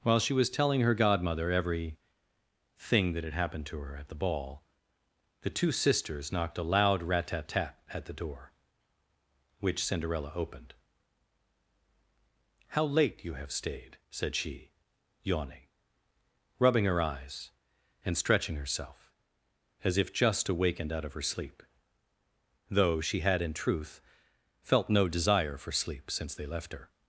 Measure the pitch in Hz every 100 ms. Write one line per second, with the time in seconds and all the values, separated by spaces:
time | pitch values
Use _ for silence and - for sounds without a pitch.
0 | 120 113 - 131 123 - 143 135 120 110
1 | 107 101 87 82 85 90 87 82 82 76
2 | _ _ _ _ _ _ _ _ - 113
3 | 92 82 80 78 87 78 76 76 69 71
4 | 73 73 92 76 67 67 _ _ _ _
5 | _ _ _ _ - - 175 - 143 131
6 | - 73 73 92 85 - 85 98 101 95
7 | 85 87 - 82 76 98 80 - - 85
8 | 80 78 82 71 - _ _ _ _ _
9 | _ _ _ _ _ _ 95 - - 90
10 | 82 82 73 87 82 - - - _ _
11 | _ _ _ _ _ _ _ _ _ _
12 | _ _ _ _ _ _ _ 156 156 143
13 | 139 - 90 69 71 - 80 67 - -
14 | _ - 78 71 80 67 - _ _ _
15 | _ _ 95 82 69 - _ _ _ _
16 | _ _ _ _ _ _ 127 120 101 87
17 | 80 69 67 - - _ _ _ _ _
18 | - 85 - 107 - 76 71 - 69 -
19 | _ _ _ _ _ _ _ _ 98 90
20 | 92 - 120 101 - 85 90 85 78 80
21 | 76 76 76 - - - - _ _ _
22 | _ _ _ _ _ _ _ 98 90 80
23 | - 95 92 90 85 78 - 85 76 -
24 | _ _ _ _ _ _ - 127 - 104
25 | 92 85 82 101 76 71 - 78 - 73
26 | - - 76 - 73 82 - 73 73 _